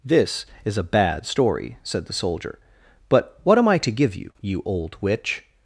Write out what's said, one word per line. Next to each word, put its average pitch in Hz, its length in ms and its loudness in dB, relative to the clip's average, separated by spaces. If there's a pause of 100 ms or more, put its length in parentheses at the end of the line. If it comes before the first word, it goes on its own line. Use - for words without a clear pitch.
"This 131 420 2 (200)
is 104 120 -2
a 98 60 -2
bad 87 420 2
story," 71 580 -2
said - 220 -6
the - 80 -12
soldier; - 460 -6 (500)
"but - 340 2
what 202 140 6
am 240 100 4
I 196 120 4
to - 120 -2
give 110 240 0
you, - 160 -12 (100)
you 95 240 -4
old 85 360 -4
witch? - 440 -2 (200)